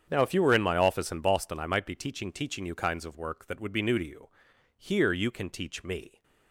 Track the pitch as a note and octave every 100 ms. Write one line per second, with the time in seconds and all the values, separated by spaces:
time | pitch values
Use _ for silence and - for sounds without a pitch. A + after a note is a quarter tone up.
0 | _ D3 B2+ F#3 D#3+ A#2 G2 F2 F#2 G2
1 | F2 E2 E2+ F#2+ - D#2+ D#2+ G2 - F2+
2 | - - G2 - D3 - F2+ E2 F2 E2+
3 | D#2+ D#2 D#2+ D#2+ - F2 G#2+ G#2+ G#2+ A#2+
4 | D#2 - - _ _ _ _ _ - G3+
5 | B2 F2+ A2+ - F2+ - E2+ - F2 F2
6 | - _ _ _ _